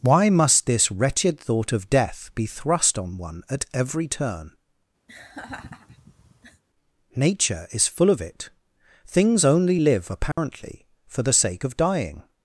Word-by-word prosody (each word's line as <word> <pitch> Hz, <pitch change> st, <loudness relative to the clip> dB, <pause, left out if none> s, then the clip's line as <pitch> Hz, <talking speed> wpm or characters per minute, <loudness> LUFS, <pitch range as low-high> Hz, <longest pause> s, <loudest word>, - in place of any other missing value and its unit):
Why 205 Hz, +12 st, +5 dB
must 155 Hz, -8 st, +5 dB
this 115 Hz, -6 st, +3 dB
wretched 135 Hz, -, -1 dB
thought 115 Hz, -3 st, -3 dB
of 105 Hz, -5 st, -4 dB
death 130 Hz, 0 st, -1 dB
be 115 Hz, -2 st, -5 dB
thrust 165 Hz, +9 st, +1 dB
on 90 Hz, 0 st, -9 dB
one 85 Hz, 0 st, -14 dB
at 135 Hz, -, -4 dB
every 135 Hz, +6 st, -4 dB
turn? 105 Hz, -, -7 dB, 2.6 s
Nature 130 Hz, -, 0 dB
is 115 Hz, -, +3 dB
full 175 Hz, +3 st, +2 dB
of 200 Hz, -, +1 dB
it. -, -, -13 dB, 0.6 s
Things 210 Hz, +2 st, +3 dB
only 175 Hz, +6 st, +3 dB
live, 145 Hz, -, +1 dB
apparently, 150 Hz, +7 st, -8 dB, 0.2 s
for -, -, -6 dB
the 135 Hz, -, 0 dB
sake 95 Hz, -1 st, +3 dB
of 130 Hz, -3 st, -7 dB
dying. 165 Hz, -, -3 dB
135 Hz, 135 wpm, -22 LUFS, 105-165 Hz, 2.6 s, Why